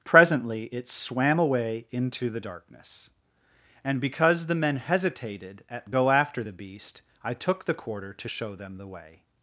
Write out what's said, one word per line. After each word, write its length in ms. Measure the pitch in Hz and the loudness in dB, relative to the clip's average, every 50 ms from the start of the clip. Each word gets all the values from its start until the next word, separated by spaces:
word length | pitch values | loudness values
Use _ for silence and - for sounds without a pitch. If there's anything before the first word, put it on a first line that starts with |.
| _ | _
Presently 600 | - - 165 175 170 165 131 113 113 113 110 113 - | 10 10 10 10 10 4 0 0 -2 -4 -6 -6 -6
it 180 | 120 123 123 - | -8 -8 -8 -8
swam 500 | - - - - 120 123 131 143 156 170 | -10 -8 -8 -4 0 2 4 4 4 4
away 480 | 170 143 131 123 117 113 113 113 120 _ | 4 2 2 2 0 0 -4 -6 -8 _
into 380 | - 123 127 127 123 - 123 120 | -4 -2 -2 -2 -2 -4 -4 -4
the 100 | 107 117 | -4 -6
darkness. 680 | 104 104 87 85 _ _ - - - - - - - - _ _ _ _ _ _ _ _ _ _ _ _ _ _ - | -8 -8 -12 -14 _ _ -20 -20 -18 -16 -16 -16 -16 -20 _ _ _ _ _ _ _ _ _ _ _ _ _ _ -2
And 160 | 135 135 127 | -2 0 0
because 460 | 131 135 - - 160 165 170 170 165 | 0 -2 0 4 4 4 4 2 0
the 100 | 160 170 | -2 -2
men 220 | 165 156 147 143 | 0 0 0 0
hesitated 880 | 131 117 - 175 190 180 180 - - 127 110 101 95 92 92 98 101 - _ | -2 0 0 0 2 2 -2 -4 -4 -8 -8 -8 -8 -12 -14 -16 -18 -16 _
at 220 | 123 120 - 104 | -14 -12 -10 -2
go 220 | 123 131 127 131 | 0 2 4 6
after 320 | 135 139 147 143 - 127 | 6 4 4 2 -2 -8
the 120 | 110 107 | -8 -8
beast, 500 | 95 85 101 95 95 104 - - - - _ _ _ _ | -10 -12 -14 -14 -14 -14 -16 -18 -18 -20 _ _ _ _
I 120 | - 113 127 | -6 -6 -6
took 300 | - - - 190 185 - | -2 -2 -2 -2 -2 -2
the 100 | - 120 | -4 -4
quarter 380 | - - 117 107 101 95 98 92 | -4 -6 -8 -8 -8 -8 -10 -14
to 140 | - - | -12 -12
show 300 | 117 - - 117 107 101 | -10 -8 -6 -6 -8 -8
them 220 | 90 101 95 95 | -10 -12 -12 -12
the 100 | 92 98 | -12 -12
way. 360 | 98 95 85 82 78 80 _ _ _ _ _ | -14 -14 -16 -16 -20 -20 _ _ _ _ _